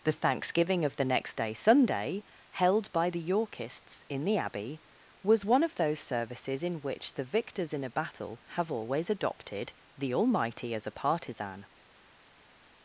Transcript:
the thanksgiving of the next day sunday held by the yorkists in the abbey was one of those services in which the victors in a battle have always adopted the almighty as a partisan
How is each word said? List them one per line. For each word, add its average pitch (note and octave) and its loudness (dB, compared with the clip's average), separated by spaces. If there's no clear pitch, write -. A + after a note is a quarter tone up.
the D#3 0
thanksgiving E3+ 2
of C#3+ 0
the C3+ 0
next - 0
day A2 -2
sunday F#3+ 4
held G3 2
by F3 2
the E3+ -4
yorkists E3+ -4
in C#3 -2
the G#3 2
abbey A#2 -4
was G3+ 4
one A#3+ 6
of E4 0
those D3+ 2
services B2 -2
in E3+ -4
which - -6
the C#3 -4
victors F3+ -2
in C#3 -4
a C3 -6
battle A2+ -6
have E3 -2
always C3+ -2
adopted B2+ -4
the C3+ -2
almighty B2+ 0
as A2 -4
a G#2+ -4
partisan A2 -4